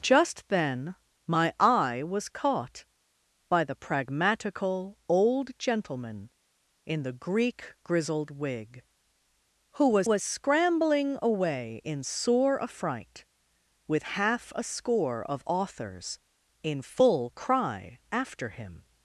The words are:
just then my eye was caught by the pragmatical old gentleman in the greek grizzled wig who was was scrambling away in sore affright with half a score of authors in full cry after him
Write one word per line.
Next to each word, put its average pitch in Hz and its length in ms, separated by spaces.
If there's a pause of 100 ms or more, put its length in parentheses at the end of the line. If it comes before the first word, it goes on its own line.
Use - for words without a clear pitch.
just - 480
then 151 460 (320)
my 165 320
eye 165 420
was 185 260
caught - 580 (640)
by 170 140
the 139 120
pragmatical 185 1200 (100)
old 240 520
gentleman 123 720 (560)
in 156 160
the 127 100
greek 214 720
grizzled 156 480
wig 123 500 (920)
who 294 140
was 208 200
was 208 200
scrambling 302 1000
away 147 600
in 147 180
sore 254 640
affright - 600 (640)
with 151 280
half 214 400
a - 80
score 147 600
of 139 200
authors 127 720 (460)
in 147 180
full 165 500
cry 123 680 (120)
after 214 380
him 90 360 (180)